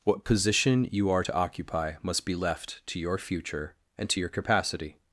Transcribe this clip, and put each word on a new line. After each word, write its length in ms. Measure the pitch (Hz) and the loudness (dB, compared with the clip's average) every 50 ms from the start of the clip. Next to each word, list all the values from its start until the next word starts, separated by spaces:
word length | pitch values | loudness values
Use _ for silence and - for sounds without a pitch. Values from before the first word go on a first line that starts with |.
| _ | _
What 200 | 104 98 - _ | 2 2 2 _
position 640 | - 120 101 95 107 104 - - 135 127 127 123 - | 2 2 4 4 2 2 4 4 4 4 4 2 2
you 220 | - 101 101 95 | 0 2 2 4
are 120 | 92 92 | 4 2
to 140 | 90 - - | 2 0 0
occupy 600 | 90 90 90 - - 82 - - 82 80 80 78 - | 0 0 0 -2 -8 -8 -4 -2 -2 -2 -2 -6 -4
must 220 | - 92 87 - - | -4 -4 -4 -2 -2
be 120 | 98 90 | -2 -2
left 520 | 87 90 87 80 - - - - - _ - | 0 0 -2 -2 -2 -6 -14 -14 -14 _ -10
to 120 | - 90 | -6 -4
your 160 | 82 87 92 | -2 -2 -2
future 600 | 98 - - 95 85 - - - 73 76 73 - _ _ _ _ | -2 -2 -4 -4 -4 -4 -6 -6 -6 -8 -8 -12 _ _ _ _
and 140 | - 104 - | -8 -4 -2
to 100 | - 95 | 0 -2
your 100 | 90 85 | -2 -2
capacity. 720 | - 101 92 - 113 98 - - - 82 80 76 - _ _ _ | -4 -4 2 4 2 4 2 0 -6 -6 -8 -10 -10 _ _ _